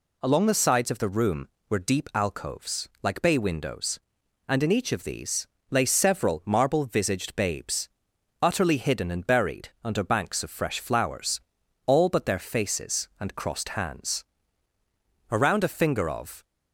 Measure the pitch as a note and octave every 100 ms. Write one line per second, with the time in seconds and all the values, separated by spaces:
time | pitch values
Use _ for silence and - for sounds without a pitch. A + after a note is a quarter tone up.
0 | _ _ C3+ D3 G#3+ G#3 - B2 B2 A#2+
1 | G#2 G2+ A#2 D2+ C2+ _ _ G#2 F2+ C#3
2 | - G#2+ G#2 - D2+ B1 - - - _
3 | G2+ G2 F3 D3 G2+ D#2+ D2 A#1 - -
4 | _ _ _ _ - C3+ D3+ A#3 B3 G#2
5 | D#2+ A#1 B1+ - - _ _ C3 C3 -
6 | F#3+ F#3 G2+ D#2 - G#2+ C3+ D#3 C3+ A2+
7 | G2 F#2+ - - F#2+ D2 - - - _
8 | _ _ _ _ E3 F3 F3 C#3+ D3 A#2+
9 | F2 F2 F2 B2+ F#2 G#1+ - _ A2+ G#2
10 | F#2 A2+ E2+ - - - F2 - - A#2
11 | F#2 B1+ - - _ _ _ _ - C#3
12 | F3+ E3 - F#2+ - A#2+ G2+ - - -
13 | - _ G2+ - - C#2+ - - E2+ B1
14 | - - - _ _ _ _ _ _ _
15 | _ _ _ A2 C#3+ G#3 F3 - D#3+ A#2
16 | E2 A#1+ - - _ _ _